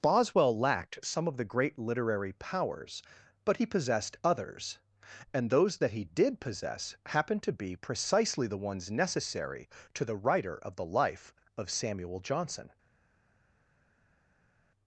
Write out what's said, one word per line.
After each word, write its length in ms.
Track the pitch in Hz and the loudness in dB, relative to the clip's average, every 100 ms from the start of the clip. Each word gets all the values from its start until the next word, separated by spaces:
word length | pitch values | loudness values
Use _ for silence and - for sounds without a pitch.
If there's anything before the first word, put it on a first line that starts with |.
Boswell 560 | 143 208 233 196 135 110 | 6 6 6 6 4 4
lacked 480 | 131 107 - - | 2 0 -4 -10
some 220 | - - 170 | -4 -2 -2
of 100 | 127 | -2
the 80 | |
great 320 | 110 120 143 - | -2 0 0 -2
literary 560 | 113 120 113 104 98 | -4 0 0 0 -2
powers, 680 | 95 - 185 135 - - - - - - _ | -8 -6 -2 -2 -4 -10 -14 -16 -20 -20 _
but 120 | - 196 | 0 2
he 100 | 226 | 2
possessed 500 | 196 127 110 - - | 2 2 2 0 0
others, 560 | 170 170 - - - - _ _ - - - | 2 2 -2 -8 -10 -12 _ _ -20 -20 -4
and 200 | 135 117 | -2 4
those 260 | 135 196 - | 6 6 2
that 140 | 127 | 0
he 140 | 110 | 0
did 360 | 98 - 247 240 | -4 2 2 2
possess 540 | 127 98 - 58 - - | -8 -6 -6 -6 -10 -12
happened 380 | - 151 - 214 | -2 0 0 -2
to 100 | - | -2
be 220 | 131 95 | -4 -6
precisely 760 | 92 - 120 - 196 226 - 117 | -6 -6 -4 4 4 4 0 -2
the 80 | 98 | -2
ones 340 | 101 98 90 | -2 -4 -4
necessary 760 | 113 180 - - 95 69 67 - - - | -2 0 -2 -4 -4 -4 -8 -12 -20 -16
to 140 | - 113 | -6 -4
the 100 | 104 | 0
writer 400 | 113 180 95 78 | 2 2 -2 -8
of 160 | 104 90 | -10 -8
the 100 | 85 | -2
life 480 | 104 120 98 - _ _ - | 2 2 0 -18 _ _ -10
of 120 | 101 | -6
Samuel 500 | - 113 101 87 92 | -4 -4 -4 -6 -8
Johnson. 520 | 92 143 170 - - _ _ _ _ _ _ _ _ _ _ _ _ _ _ _ _ _ _ _ _ _ | -4 -4 -4 -8 -14 _ _ _ _ _ _ _ _ _ _ _ _ _ _ _ _ _ _ _ _ _